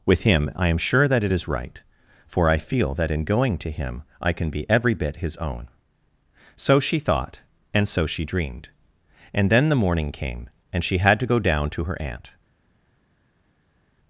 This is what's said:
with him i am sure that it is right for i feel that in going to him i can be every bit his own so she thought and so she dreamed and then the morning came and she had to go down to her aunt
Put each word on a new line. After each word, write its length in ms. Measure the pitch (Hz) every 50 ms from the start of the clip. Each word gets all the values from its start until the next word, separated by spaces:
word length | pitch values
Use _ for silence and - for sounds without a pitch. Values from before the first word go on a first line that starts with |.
| _
with 180 | - 92 - -
him 280 | 117 92 76 73 73 -
i 120 | - 92
am 100 | 85 82
sure 300 | 82 - - - 131 143
that 160 | 135 139 120 104
it 100 | 98
is 160 | 95 85 -
right 340 | - 73 60 64 - - - _ _ _ _ _ _ _ _ _
for 220 | _ - 92 85
i 100 | 80 80
feel 360 | 80 - - - 127 90 67 69
that 160 | 87 82 76
in 140 | 78 76 78
going 340 | 78 107 117 135 127 95 76
to 100 | - 80
him 340 | 71 - 73 64 60 - - _ _ _
i 100 | - 87
can 180 | 85 - 90 78
be 180 | 69 76 - -
every 240 | 107 120 117 120 110
bit 240 | 80 82 73 69
his 180 | - 87 78 -
own 300 | - 82 76 62 58 60 - _ _ _ _ _ _ _ _ _ _ _ _ _ _ - - _
so 240 | - - - 139 143
she 200 | - - - -
thought 400 | - - 82 65 65 - - - _ _ _ _ _ _ -
and 140 | 107 104
so 180 | - - 90 80
she 180 | 76 - - 82
dreamed 460 | 76 - 92 80 67 62 64 - - _ _ _ _ _ _ _ _ _ _ - - -
and 160 | 104 101 92
then 200 | 110 120 147 156
the 60 | 151
morning 360 | 131 104 87 85 82 76 73
came 380 | - - - 67 60 58 58 60 _ _ _ _
and 120 | - 87 -
she 140 | - 98
had 220 | 90 98 98 107 104
to 60 | 127
go 160 | 110 123 120
down 300 | 92 92 78 76 73 73
to 140 | - - 80
her 160 | 78 82 -
aunt 340 | 76 67 58 - - - _ _ _ _ _ _ _ _ _ _ _ _ _ _ _ _ _ _ _ _ _ _ _ _ _ _ _ _ _ _ _ _ _ _ _